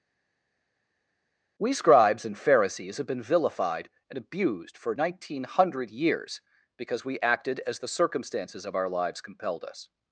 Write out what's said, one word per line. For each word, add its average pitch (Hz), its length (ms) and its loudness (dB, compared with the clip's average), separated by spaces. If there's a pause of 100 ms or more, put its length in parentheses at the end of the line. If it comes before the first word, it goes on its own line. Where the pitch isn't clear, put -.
(1600)
We 247 140 0
scribes 113 540 6
and 104 120 -8
pharisees 101 600 2
have 135 100 -6
been 127 140 -6
vilified 104 680 -2 (220)
and - 80 -12
abused 120 600 -4
for 117 160 -4
nineteen 147 540 -2
hundred 135 460 0
years 117 500 -2 (380)
because 120 260 -6
we 135 160 -6
acted 123 460 0
as 120 120 -6
the 123 100 -10
circumstances 107 760 -4
of 95 100 -8
our 92 140 0
lives 87 320 -4
compelled 90 420 -8
us. - 280 -16 (200)